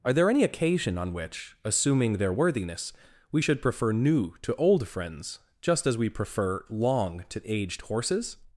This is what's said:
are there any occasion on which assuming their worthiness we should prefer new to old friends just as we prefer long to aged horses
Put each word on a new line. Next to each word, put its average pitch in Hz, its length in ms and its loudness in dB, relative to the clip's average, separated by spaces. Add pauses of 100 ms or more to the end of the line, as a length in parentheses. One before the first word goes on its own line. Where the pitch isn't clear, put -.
are 123 100 2
there 175 180 4
any 277 120 4
occasion 165 540 0
on 90 160 -4
which - 500 -10
assuming 123 500 2
their 95 200 0
worthiness 104 600 -2 (400)
we - 80 2
should - 240 0
prefer 117 280 0
new 117 500 2
to - 120 -2
old 160 340 2
friends 82 520 -10 (200)
just 170 280 0
as 117 100 2
we 117 100 0
prefer 98 640 -4
long 110 600 -2
to - 140 -8
aged 104 380 -4
horses 185 560 -4 (180)